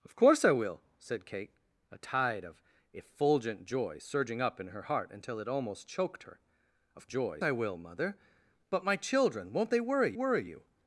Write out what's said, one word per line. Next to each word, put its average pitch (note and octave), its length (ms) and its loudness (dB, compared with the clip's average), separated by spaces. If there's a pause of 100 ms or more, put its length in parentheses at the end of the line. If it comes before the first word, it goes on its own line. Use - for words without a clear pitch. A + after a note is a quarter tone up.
"Of - 120 -20
course D4 280 8
I F3+ 80 8
will," G#2+ 300 0 (160)
said - 300 -8
Kate, G#2 240 -8 (400)
a - 80 -18
tide B2 440 -2
of E2+ 200 -16 (280)
effulgent A#2 720 0
joy G2 340 -4
surging B2 420 -2
up B2 180 -2
in F#2 100 -8
her G2 140 -12
heart C3 280 -4
until G#2+ 280 -8
it G#2+ 80 -6
almost A#2+ 400 -6
choked - 360 -4
her. - 160 -20 (560)
"Of - 120 -20
joy G#2 360 -2
I D#3 80 0
will, A2 260 -2
Mother, F2 400 -6 (540)
but F3+ 120 0
my G3 120 2
children, C3 580 0
won't G#3 160 0
they A#3+ 120 4
worry A#3+ 320 2
worry A3+ 340 0
you?" E2+ 180 -14 (240)